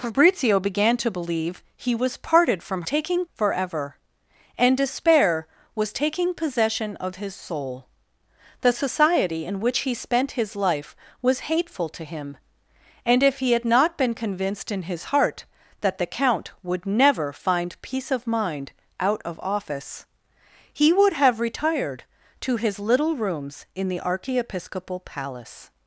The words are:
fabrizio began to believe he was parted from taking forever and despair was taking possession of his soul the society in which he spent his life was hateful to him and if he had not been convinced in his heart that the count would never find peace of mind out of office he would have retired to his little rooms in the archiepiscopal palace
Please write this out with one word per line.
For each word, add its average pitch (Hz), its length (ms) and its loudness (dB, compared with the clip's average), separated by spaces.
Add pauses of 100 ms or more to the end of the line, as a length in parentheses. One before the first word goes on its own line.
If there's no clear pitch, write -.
fabrizio 240 580 4
began 202 380 0
to 240 140 -2
believe 170 500 -4 (160)
he 247 160 -2
was 240 240 -2
parted 302 460 2
from 180 200 -6
taking 339 500 -2
forever 180 600 -2 (640)
and 247 200 4
despair 247 720 2 (300)
was 214 160 -2
taking 339 420 -2
possession 226 640 -2
of 185 260 -6
his 196 140 -8
soul 135 500 -8 (760)
the 247 100 6
society 240 720 0
in 196 160 -4
which 240 260 -2
he 247 80 -2
spent 247 380 -2
his 220 240 -4
life 170 400 -2 (240)
was 254 260 0
hateful 320 440 -2
to - 120 -12
him 143 340 -8 (680)
and 247 180 4
if 269 160 4
he 254 140 2
had 233 120 2
not 254 320 4
been 247 160 2
convinced 196 600 -4
in 190 100 -4
his 170 220 -6
heart 233 400 0 (380)
that 190 160 0
the 175 80 0
count 254 440 -2 (140)
would 180 200 -2
never 202 460 2
find 175 500 -2
peace - 300 -6
of 254 160 -2
mind 180 460 -2 (260)
out 196 260 0
of 165 160 -6
office 185 640 -6 (680)
he 302 180 4
would 392 220 6
have 262 260 4
retired 233 640 -2 (380)
to 247 160 0
his 208 200 -2
little 262 380 2
rooms 170 520 -6 (100)
in 190 100 -2
the 180 140 -2
archiepiscopal 185 1000 -4
palace 135 720 -10 (160)